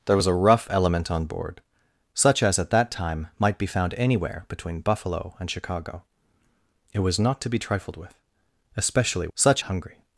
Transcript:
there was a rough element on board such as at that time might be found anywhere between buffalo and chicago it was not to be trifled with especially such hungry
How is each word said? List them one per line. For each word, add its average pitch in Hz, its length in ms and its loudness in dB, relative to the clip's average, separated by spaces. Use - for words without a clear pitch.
there 101 120 4
was 95 100 2
a 90 80 2
rough 104 360 6
element 90 400 2
on 82 160 -2
board 85 340 -10
such - 280 4
as 101 160 2
at 90 120 -2
that 113 200 2
time 80 380 -6
might 104 200 2
be 101 80 -2
found 90 280 -2
anywhere 113 540 -2
between 82 320 -8
buffalo 87 580 -4
and 90 120 -8
chicago 87 540 -8
it 104 60 0
was 92 200 2
not 120 220 2
to 120 80 -6
be 117 80 -2
trifled - 380 -6
with 82 180 -16
especially 101 580 -2
such - 280 4
hungry - 380 -6